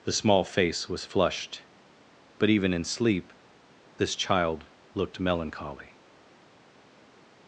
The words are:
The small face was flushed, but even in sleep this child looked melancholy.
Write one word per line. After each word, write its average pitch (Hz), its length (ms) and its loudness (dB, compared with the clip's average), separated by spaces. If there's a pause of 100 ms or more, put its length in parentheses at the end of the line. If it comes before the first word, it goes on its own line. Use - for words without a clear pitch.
The - 80 -2
small 98 320 4
face - 460 -2
was 87 160 -8
flushed, - 600 -2 (760)
but 104 120 4
even 98 220 4
in 85 120 -2
sleep 104 480 0 (640)
this - 180 -2
child 82 520 0 (280)
looked 92 260 -4
melancholy. 80 800 -4 (1500)